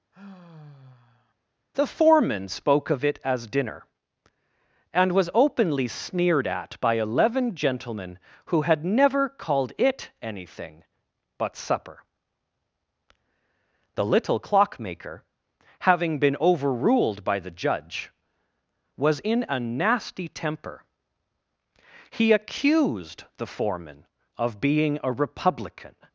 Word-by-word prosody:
The 285 +1 +2
foreman 310 - +4
spoke 145 - +1
of 145 -3 -1
it 145 0 0
as 130 -3 -2
dinner 135 -2 -3 1.1
and 185 +1 +4
was 185 -2 +2
openly 210 - +3
sneered 175 +3 0
at - - -6
by 115 - +2
eleven 225 - +1
gentlemen 120 - -4 0.3
who 165 -3 +1
had 160 0 +1
never 275 +6 +3
called 145 - -2
it 270 0 +1
anything 90 -6 -11 0.5
but - - -3
supper. - - -5 1.9
The - - 0
little - - +2
clockmaker, 165 - -1 0.6
having 170 -5 +2
been 140 -1 +3
overruled 140 - +2
by 100 +1 0
the 95 0 -12
judge, 90 +1 -4 0.9
was 150 +2 +2
in 230 +3 0
a 135 -2 -2
nasty 180 - -1
temper. 155 -1 -7 1.3
He 225 -1 +4
accused 215 - +1
the - - -6
foreman 85 -8 -6 0.3
of 120 -3 -3
being 150 +2 +1
a 130 - 0
republican. 145 +7 -3
145 Hz, 105 wpm, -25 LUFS, -, 1.9 s, foreman